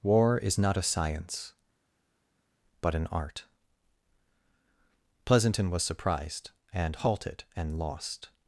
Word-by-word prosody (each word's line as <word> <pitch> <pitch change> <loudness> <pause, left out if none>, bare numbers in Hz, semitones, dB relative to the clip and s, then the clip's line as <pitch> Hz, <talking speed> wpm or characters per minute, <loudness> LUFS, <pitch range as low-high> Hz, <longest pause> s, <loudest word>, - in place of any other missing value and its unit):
War 115 +4 +6
is 95 -2 +1
not 100 -1 +3
a 95 - 0
science, 85 0 -1 1.3
but 85 -1 +1
an 80 0 -1
art. 80 -2 -5 1.8
Pleasanton 110 -5 +5
was 90 -1 0
surprised - - -2 0.2
and 80 -3 -2
halted - - -2
and 80 -2 -5
lost. 80 -2 -6
90 Hz, 105 wpm, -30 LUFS, 80-100 Hz, 1.8 s, War